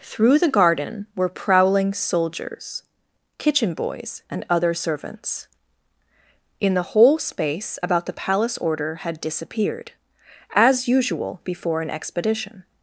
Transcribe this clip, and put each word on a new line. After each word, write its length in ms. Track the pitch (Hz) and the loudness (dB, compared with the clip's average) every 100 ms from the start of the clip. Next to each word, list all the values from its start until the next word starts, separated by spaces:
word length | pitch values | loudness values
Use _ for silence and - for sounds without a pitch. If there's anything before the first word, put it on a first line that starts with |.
Through 380 | - - 226 294 | -14 2 4 6
the 100 | 330 | 4
garden 560 | 214 175 156 147 - 208 | 4 4 4 -4 -8 -10
were 140 | - 185 | -2 -2
prowling 640 | 185 - 185 190 196 196 | -2 2 4 6 4 0
soldiers, 880 | 196 - 170 165 165 - - - - _ _ _ _ _ - | -2 -2 -2 -2 -4 -10 -10 -12 -14 _ _ _ _ _ -2
kitchen 380 | 302 294 196 | 0 2 -2
boys, 480 | 160 92 67 - - _ | -2 -4 -4 -12 -14 _
and 160 | 185 - | -10 -2
other 240 | 175 170 | 0 0
servants. 720 | 170 170 151 - - - - - _ _ _ _ _ _ _ _ _ _ _ | -2 -4 -4 -8 -10 -10 -10 -14 _ _ _ _ _ _ _ _ _ _ _
In 140 | 196 | 0
the 100 | 185 | 0
whole 360 | 175 214 247 311 | 0 6 8 6
space 580 | - - 147 165 - - | -2 -4 -4 -4 -8 -8
about 220 | 170 175 | -2 0
the 80 | 170 | -2
palace 440 | - - 196 233 - | -8 -2 0 0 -2
order 400 | 165 156 156 165 | -4 -2 -4 -6
had 220 | 170 160 | -8 -6
disappeared, 680 | 156 - - - 190 123 - _ _ _ - - _ | -8 -8 -6 -2 -2 -2 -12 _ _ _ -20 -20 _
as 320 | - 240 254 247 | 2 2 2 2
usual 540 | 262 - 156 98 190 | 0 0 -4 -4 -6
before 380 | - 175 170 160 | -8 -6 -4 -4
an 100 | 160 | -4
expedition. 720 | 156 - - 214 220 - 185 - _ | -8 -6 -4 -2 -2 -6 -14 -20 _